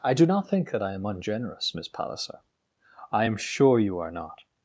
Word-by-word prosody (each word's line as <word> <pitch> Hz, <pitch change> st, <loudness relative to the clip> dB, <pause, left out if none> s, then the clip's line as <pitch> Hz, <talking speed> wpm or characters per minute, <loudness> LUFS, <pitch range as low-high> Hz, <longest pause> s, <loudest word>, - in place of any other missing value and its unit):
"I 125 Hz, -, +3 dB
do 165 Hz, +6 st, +8 dB
not 195 Hz, +3 st, +2 dB
think 195 Hz, -3 st, 0 dB
that -, -, -2 dB
I 95 Hz, -1 st, -3 dB
am 95 Hz, +1 st, -7 dB
ungenerous, 105 Hz, +3 st, -4 dB
Miss -, -, -8 dB
Palliser." -, -, -7 dB, 0.7 s
"I 110 Hz, -, +3 dB
am 110 Hz, -1 st, +2 dB
sure 125 Hz, +3 st, +5 dB
you 100 Hz, -4 st, 0 dB
are 85 Hz, -1 st, -6 dB
not." 85 Hz, 0 st, -11 dB
110 Hz, 205 wpm, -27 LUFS, 95-135 Hz, 0.7 s, do